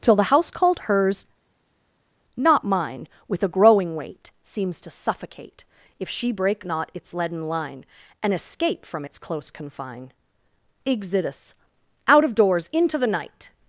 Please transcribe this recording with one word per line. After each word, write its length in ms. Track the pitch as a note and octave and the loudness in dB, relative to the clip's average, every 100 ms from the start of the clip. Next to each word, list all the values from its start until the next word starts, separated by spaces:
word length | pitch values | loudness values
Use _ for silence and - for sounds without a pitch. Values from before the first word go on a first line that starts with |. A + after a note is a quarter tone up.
Till 140 | - | 8
the 80 | G#3 | 6
house 260 | G3 C#4+ E4+ | 6 4 2
called 300 | - F4+ F4+ | 2 2 2
hers, 480 | - G3 F#3+ G3 - _ _ _ _ _ _ _ _ _ _ - | 0 2 2 0 -4 _ _ _ _ _ _ _ _ _ _ 0
not 280 | D4 D4 | 2 2
mine, 440 | G3+ F#3+ C#3+ B2 - _ - | 2 -2 -2 -8 -14 _ -8
With 160 | F#3+ | -2
a 60 | F#3+ | 0
growing 480 | F#3 A3 G#3 F3 D#3+ | 6 6 6 0 -8
weight 340 | C3+ - - _ | -10 -14 -20 _
Seems 380 | - - F#3+ E3+ | -8 -4 -4 -4
to 80 | E3+ | -4
suffocate 720 | - - F#3+ - - - - - _ _ _ | -2 -2 -4 -12 -16 -20 -20 -20 _ _ _
If 100 | F#3 | -6
she 240 | - A#3+ | -2 -2
break 320 | F#3+ F#3+ G#3 | 0 -2 -2
not 260 | F3+ D#3+ - | -4 -6 -6
its 200 | F3 - | -8 -8
leaden 340 | F3 E3+ E3+ D#3+ | -4 -4 -4 -6
line 360 | D#3+ D3 C3 - _ - _ | -6 -6 -12 -20 _ -20 _
And 120 | G3+ | -2
escape 500 | F#3 - - E4+ F#3+ | 0 -2 -2 -2 -4
from 200 | - D#3+ | -8 -10
its 160 | C#3+ - | -8 -10
close 320 | - D#3 - | -6 -6 -6
confine. 640 | - D3 - C3 A#2+ C3 _ _ _ _ _ _ _ - | -8 -14 -12 -12 -12 -16 _ _ _ _ _ _ _ -4
Exodus. 680 | A#3+ F#3+ F#3+ D#3 - - - _ _ _ _ - | -2 0 -2 -2 -4 -6 -8 _ _ _ _ 4
Out 160 | D4 | 4
of 100 | D4+ | 4
doors 340 | A3 G3+ F3 - | 2 2 2 0
into 260 | D#4+ E4+ D4 | 0 0 0
the 80 | A#3+ | -2
night! 440 | F3+ - _ - _ | -4 -8 _ -20 _